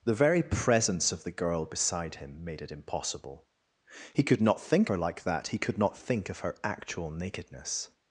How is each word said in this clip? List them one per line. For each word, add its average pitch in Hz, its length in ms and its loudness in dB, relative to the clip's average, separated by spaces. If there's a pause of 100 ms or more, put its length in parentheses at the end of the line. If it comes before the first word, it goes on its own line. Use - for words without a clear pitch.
The 117 120 2
very 151 260 4
presence 113 720 2
of - 120 -8
the - 80 -6
girl 85 340 0
beside 82 500 -4
him 73 280 -12
made 78 200 -8
it 73 80 -10
impossible. 73 760 -8 (720)
He 147 80 4
could 127 180 6
not 107 180 6
think 196 300 4
her 98 100 0
like 85 260 -2
that, 85 260 -2
he 113 80 -2
could 101 200 -2
not 101 200 2
think 113 320 -4
of 92 120 -8
her 87 200 -4
actual - 480 -6
nakedness. 80 800 -8 (220)